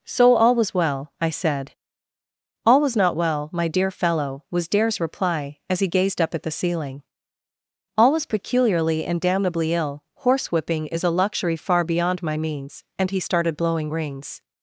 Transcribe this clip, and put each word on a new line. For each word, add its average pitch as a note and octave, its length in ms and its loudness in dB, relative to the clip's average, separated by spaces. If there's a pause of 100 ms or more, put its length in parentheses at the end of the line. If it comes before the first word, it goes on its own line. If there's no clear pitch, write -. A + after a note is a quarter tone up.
"So B3 300 4
all A#3 200 4
was A#3 180 0
well," D3 460 -2
I E3 100 0
said. C#3+ 440 -4 (920)
"All C4 160 6
was C#4 140 0
not F#3 200 4
well, D3+ 360 -2
my E3+ 160 -2
dear F#3 240 0
fellow," D#3 600 -2
was F3 160 -2
Dare's G#3+ 320 0
reply, D#3+ 600 -4 (100)
as F#3 100 -2
he G3 80 0
gazed F#3+ 340 0
up E3 120 0
at D#3 100 -6
the D#3+ 80 -4
ceiling. D3+ 520 -4 (920)
"All A#3+ 140 6
was D#4 140 -2
peculiarly F3 800 0
and F3 140 0
damnably F3 540 0
ill. D3 300 -2 (200)
Horsewhipping E3 680 0
is E3 120 -4
a F3+ 60 2
luxury F3 460 0
far F3 280 0
beyond E3+ 380 0
my D#3 160 -4
means," D3+ 460 -6 (140)
and F#3 140 0
he F#3+ 80 -2
started E3+ 380 -2
blowing E3 320 -2
rings. D3 520 -8 (220)